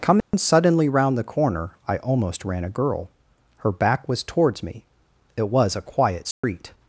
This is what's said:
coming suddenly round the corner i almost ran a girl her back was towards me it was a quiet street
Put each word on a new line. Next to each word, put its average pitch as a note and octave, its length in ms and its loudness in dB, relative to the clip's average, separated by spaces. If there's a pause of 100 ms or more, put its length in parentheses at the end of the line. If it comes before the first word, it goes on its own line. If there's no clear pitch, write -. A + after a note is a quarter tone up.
coming G3+ 380 2
suddenly E3 500 4
round C3+ 260 2
the A#2 80 -2
corner F#2 540 -2 (100)
i G2 100 0
almost A2 460 -2
ran F2+ 200 -4
a F2+ 80 -6
girl A#2+ 400 -4 (460)
her G#2+ 140 0
back G#2+ 380 0
was B2 140 -4
towards D#3 400 0
me - 200 -12 (540)
it A2 120 -2
was A2+ 260 2
a G2+ 60 -6
quiet G2 460 -2
street - 460 -8 (160)